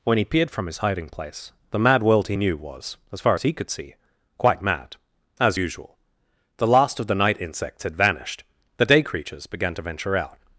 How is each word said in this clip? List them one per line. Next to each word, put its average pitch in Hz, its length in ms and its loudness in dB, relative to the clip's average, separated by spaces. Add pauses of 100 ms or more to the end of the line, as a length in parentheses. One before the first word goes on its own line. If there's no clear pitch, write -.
When 113 140 4
he 104 80 2
peered 160 240 0
from 98 160 -6
his 82 140 -10
hiding 90 300 -2
place, - 420 -14 (180)
the - 100 -2
mad 123 220 4
world 107 260 4
he 101 80 -4
knew 98 240 0
was, 69 400 -14 (140)
as 98 100 -12
far 107 140 4
as 87 100 0
he 147 120 0
could 98 160 -8
see, 69 240 -10 (420)
quite 110 240 2
mad, 87 360 -2 (440)
as 107 160 2
usual. 87 420 -6 (600)
The 113 100 0
last 127 320 4
of 110 80 -4
the 104 80 0
night 101 260 2
insects - 440 -10
had 82 120 -6
vanished. 90 460 -2 (340)
The 120 100 2
day 147 160 6
creatures 78 440 -10
began 90 280 -4
to 82 80 -8
venture 85 340 -4
out. 80 220 -4 (200)